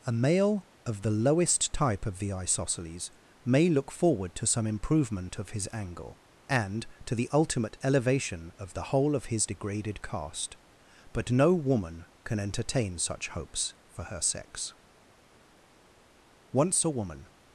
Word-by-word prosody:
A 130 - -3
Male 180 - +3 0.2
of 105 -5 -6
the 110 - +1
lowest 145 +10 +4
type 125 -7 0
of 100 -4 -6
the 100 0 -4
Isosceles 85 -2 -1 0.3
may 135 +8 +6
look 140 -4 +1
forward 95 - +1
to 115 - -4
some 110 +1 +4
improvement 110 - -1
of 105 -1 -9
his 105 -1 -4
angle, 90 -7 -10 0.3
and 115 -4 0 0.2
to 125 - -3
the 120 +2 -1
ultimate 145 -7 +2
elevation 130 -10 +1
of 95 -2 -12
the - - -6
whole 140 +1 +2
of 135 - -4
his 110 -5 +1
degraded 105 0 -6
caste; - - -6 0.6
but 120 - -3
no 140 +8 +7
Woman 100 - -1 0.2
can 110 -3 -2
entertain 100 -1 -2
such 80 - -2
hopes - - -3
for - - -13
her - - -8
sex. - - -1 1.8
"Once 160 +8 +5
a 165 - +2
Woman 95 - -7
115 Hz, 145 wpm, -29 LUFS, 100-140 Hz, 1.8 s, no